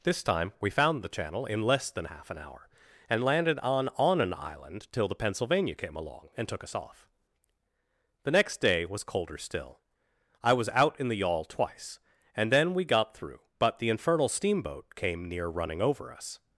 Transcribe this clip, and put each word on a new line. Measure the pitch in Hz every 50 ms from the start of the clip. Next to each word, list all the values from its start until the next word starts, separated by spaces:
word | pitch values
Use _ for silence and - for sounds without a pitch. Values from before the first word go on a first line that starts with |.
| _
This | 175 175 - -
time | - 92 82 85 101 - _
we | - 101
found | - - 143 156 160 131 90
the | -
channel | - - 82 78 82 110 135
in | - 107 110
less | 107 117 135 135 - -
than | - -
half | 82 78 80 78 - -
an | 98 -
hour, | 78 73 65 - - _ _ _ - - - - - _
and | 117 113 123
landed | 131 143 165 170 165 156 -
on | - 127 135 135 131 135 -
on | - 135 170 185 165
an | 113 90
island | 87 - 76 78 76 71 67 73 85 104 - _
till | - 127 104 95
the | 98
Pennsylvania | - 117 104 95 - 123 113 170 190 185 117 78
came | - - 85 76
along | 80 80 73 64 60 - - _
and | - 113
took | - 107 -
us | - - -
off. | 101 71 - - - _ _ _ _ _ _ _ _ _ _ _ _ _ _ _ _ _ _ _ _ _ _ _ _
The | _ 139
next | 151 196 202 - - -
day | - 107 90 82 85
was | 87 98 101
colder | - - - 98 87 - 76
still. | - - - - 85 67 64 62 _ _ _ _ _ _ _ _ _ _ _ _ _
I | - 117
was | 127 123 113 113
out | 113 127 143 156 - -
in | 139 123
the | 113
yawl | 101 95 90 85 80
twice, | 80 _ - - - - - - - - - - _ _ _ _ _ _ _
and | - 110 113
then | 127 143 160 175 185
we | 185 185
got | 151 120 110 110 -
through, | - - - 73 62 - _ _ _ _
but | 117 113 - -
the | 120 113
infernal | 110 107 - 165 170 156 139 120
steamboat | - - - 202 208 185 120 76 71 73 - _ -
came | - - 92 85 85 90 87
near | 87 87 85 85
running | 80 87 82 80 80 82
over | 104 135 143 - - 123
us. | 120 - - - - - _ _ _